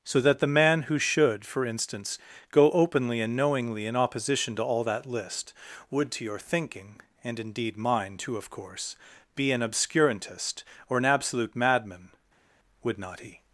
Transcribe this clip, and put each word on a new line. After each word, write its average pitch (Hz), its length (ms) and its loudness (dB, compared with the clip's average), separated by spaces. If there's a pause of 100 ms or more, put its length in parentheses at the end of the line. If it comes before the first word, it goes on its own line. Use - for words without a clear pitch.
So - 180 2
that 139 180 6
the 147 80 2
man 156 360 4
who 151 140 0
should, 120 480 2
for - 180 -4
instance, 113 540 -6 (340)
go 147 200 8
openly 131 500 2
and 113 140 -2
knowingly 123 500 0
in 113 100 -4
opposition 127 600 0
to 113 80 -2
all 120 200 0
that 113 220 -2
list 117 480 -6 (380)
would 135 220 -2
to - 120 -8
your 104 140 -6
thinking, 107 600 -6 (240)
and 117 160 -6
indeed 110 380 -6
mine, 107 400 -2
too, 120 180 -8
of 101 140 -8
course, - 460 -12 (400)
be 139 160 0
an 123 100 0
obscurantist 113 1040 0 (260)
or 127 80 0
an 127 80 2
absolute 131 500 0
madman: 113 540 0 (760)
would 110 160 -2
not 92 200 -12
he? 101 200 -18 (140)